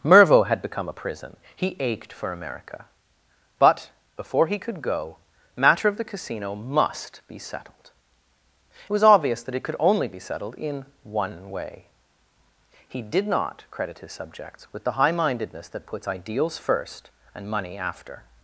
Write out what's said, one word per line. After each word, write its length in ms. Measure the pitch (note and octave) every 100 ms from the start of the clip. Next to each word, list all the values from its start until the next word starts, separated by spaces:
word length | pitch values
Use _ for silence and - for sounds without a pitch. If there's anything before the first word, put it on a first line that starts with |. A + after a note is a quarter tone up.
Mervo 400 | D3 F#3+ F3 B2+
had 200 | G2+ A2
become 260 | G#2 - F2
a 40 |
prison. 420 | - - D#2 - - -
He 200 | - F#3 F#3
ached 320 | C3 A2 -
for 200 | - G2+
America. 540 | F2 D#2+ C2 - - - _ _ _ _ _ _ _
But, 320 | C#3 E3 - _ _ -
before 300 | - C3 D#3+
he 100 | G3+
could 240 | - F3+
go, 360 | A#2 E2+ D#2+ E2 _ _ _
matter 320 | - C#3 E3+ G#3+
of 100 | G3+
the 60 |
Casino 520 | G#3+ G3 - A2+ G2+
must 680 | G#2 A#2 D3 A#2+ - - - _
be 100 | -
settled. 540 | - - - _ - _ _ _ _ _ _ _ _ - -
It 40 |
was 100 | G3+
obvious 400 | G#3+ G3+ C#3+ A#2
that 140 | - B2+
it 80 |
could 100 | C#3+ -
only 280 | E3+ G#3 B2+
be 140 | F#2
settled 340 | - D#2+ G#2
in 300 | - D3+ C#3+ C3+ _
one 480 | - G#2 G2 F2 G2
way. 380 | F#2+ D#2 E2 _ _ _ _ _ _ _ _ _ _ _
He 140 | C3
did 260 | G#2+ E3 G#3
not 360 | D#3+ D#2+ - -
credit 280 | - F2+ E2
his 140 | D#2+
subjects 560 | - D#2+ - D2 - -
with 100 | G#2+
the 100 | B2
high 200 | A2+ C#3+
mindedness 560 | E3+ D#3 A#2+ G#2 E2 -
that 180 | G#2 -
puts 220 | G#2 -
ideals 500 | F#2 F#2+ A2 D#3+ -
first 520 | - F#2 - - - _ _
and 160 | - G2+
money 280 | G#2+ F2+ G2
after. 480 | F#2 - - C2+ - _